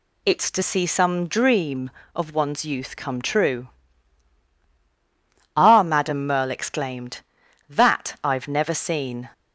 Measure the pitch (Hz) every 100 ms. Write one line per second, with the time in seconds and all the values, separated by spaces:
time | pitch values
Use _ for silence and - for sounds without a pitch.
0 | _ _ - - - - 185 190 175 -
1 | 180 180 170 - 262 226 156 131 127 -
2 | - - 156 156 147 147 156 131 131 -
3 | - 127 - 214 165 123 127 _ _ _
4 | _ _ _ _ _ _ _ _ _ _
5 | _ _ _ _ _ - 185 226 175 151
6 | 143 143 139 139 131 123 - 151 135 127
7 | 123 - _ _ _ _ _ 143 240 -
8 | - - 147 131 147 147 151 156 - 160
9 | 131 120 123 _ _